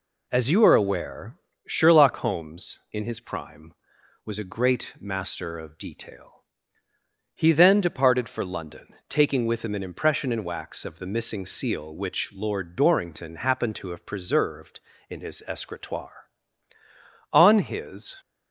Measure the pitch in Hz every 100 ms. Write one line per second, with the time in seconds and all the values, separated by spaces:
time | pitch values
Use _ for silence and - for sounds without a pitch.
0 | _ _ _ 127 120 185 208 127 98 95
1 | 73 67 98 - _ _ - - 165 160
2 | 135 - 117 90 78 82 - - _ 107
3 | 107 113 - 90 76 78 80 _ _ _
4 | _ _ - 101 92 107 127 135 - -
5 | 101 95 92 - 87 82 80 78 92 73
6 | - 64 67 _ _ _ _ _ _ _
7 | _ _ _ _ 160 151 180 202 175 -
8 | 135 127 117 - 95 90 78 - - -
9 | _ 151 147 131 117 117 110 104 92 87
10 | 156 139 131 117 87 85 80 - 95 80
11 | 92 110 - 104 92 - 127 87 76 82
12 | 95 - - 95 107 101 85 92 151 139
13 | 87 78 82 82 120 127 117 107 92 87
14 | - 101 90 147 92 78 78 - _ _
15 | _ 82 87 78 - 92 - 85 - 85
16 | 71 - _ _ _ _ _ _ _ -
17 | - _ _ 147 185 220 123 101 76 98
18 | - - _ _ _